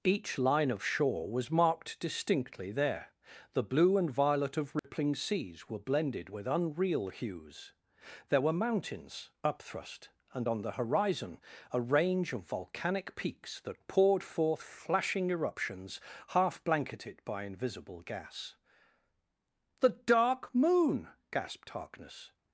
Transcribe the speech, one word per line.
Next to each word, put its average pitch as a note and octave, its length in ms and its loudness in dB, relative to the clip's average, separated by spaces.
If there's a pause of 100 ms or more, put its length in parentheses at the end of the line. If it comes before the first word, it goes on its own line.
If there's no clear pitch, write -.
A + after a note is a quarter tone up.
Each - 360 0
line C3+ 320 4
of G2+ 120 -4
shore G2 460 0
was B2 220 -2
marked E3 480 2
distinctly B2+ 720 -2
there; C3+ 420 -2 (380)
the C3+ 100 0
blue E3+ 360 4
and F3+ 120 2
violet C#3+ 480 2
of D3 180 -4
rippling D3 380 0
seas C3 560 -4
were G2+ 160 -6
blended C3 420 0
with G2+ 200 -8
unreal D#3 640 0
hues; E2+ 640 -10 (560)
there C#3 120 4
were D#3+ 240 2
mountains D3 640 -4 (140)
upthrust - 680 -6 (240)
and, A#2+ 160 -2
on A2+ 140 0
the G#2+ 180 -4
horizon, B2+ 640 0 (300)
a B2 100 0
range E3+ 500 2
of G#2+ 160 -6
volcanic F3+ 640 -4
peaks - 460 -8
that - 280 -12
poured F#3+ 360 6
forth D#3+ 380 0
flashing F3+ 720 -2
eruptions G2+ 680 -4 (300)
half F#3 340 2
blanketed C3 640 -2
by G2+ 180 -4
invisible G2 580 -6
gas. - 540 -10 (1300)
"The B3+ 80 6
Dark B3 680 2
Moon!" C#4+ 540 4 (200)
gasped - 380 -6
Harkness. - 640 -12 (220)